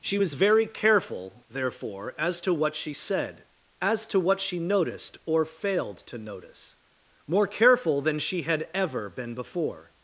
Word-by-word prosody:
She 200 Hz, -, +1 dB
was 195 Hz, -7 st, +2 dB
very 215 Hz, +8 st, +5 dB
careful 185 Hz, -, +1 dB
therefore 120 Hz, -6 st, -6 dB
as 175 Hz, +3 st, +1 dB
to 180 Hz, +1 st, +1 dB
what 155 Hz, -1 st, 0 dB
she 155 Hz, 0 st, -1 dB
said, 190 Hz, +6 st, 0 dB, 0.4 s
as 220 Hz, 0 st, +3 dB
to 195 Hz, -, +2 dB
what 195 Hz, +2 st, +2 dB
she 195 Hz, -2 st, +1 dB
noticed 180 Hz, +1 st, -1 dB
or 160 Hz, -1 st, +2 dB
failed 160 Hz, -, -4 dB
to -, -, -10 dB
notice; 105 Hz, -4 st, -9 dB, 0.5 s
more 200 Hz, +4 st, +3 dB
careful 215 Hz, -, +4 dB
than 150 Hz, +1 st, 0 dB
she 175 Hz, +3 st, +1 dB
had 160 Hz, -1 st, -1 dB
ever 180 Hz, -, -2 dB
been 120 Hz, +2 st, -9 dB
before. 125 Hz, -, -6 dB
165 Hz, 160 wpm, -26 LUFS, 135-195 Hz, 0.5 s, very